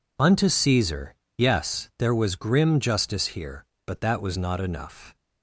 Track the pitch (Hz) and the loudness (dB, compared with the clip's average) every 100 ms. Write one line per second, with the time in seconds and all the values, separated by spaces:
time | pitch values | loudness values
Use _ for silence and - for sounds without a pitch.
0 | _ - 147 196 196 - 143 127 95 71 | _ 0 4 4 4 2 4 4 2 -4
1 | 67 _ _ - 123 101 - - - - | -10 _ _ -2 0 0 -2 -10 -12 -2
2 | 120 117 107 90 107 131 160 151 120 104 | 0 2 0 -2 0 2 4 2 2 -2
3 | - 98 - - 73 69 _ _ - 90 | -2 -4 -4 -8 -10 -12 _ _ -12 -4
4 | 110 113 98 90 90 90 95 85 78 - | -2 -2 -4 -4 -4 -4 -4 -6 -10 -18
5 | - _ _ _ | -20 _ _ _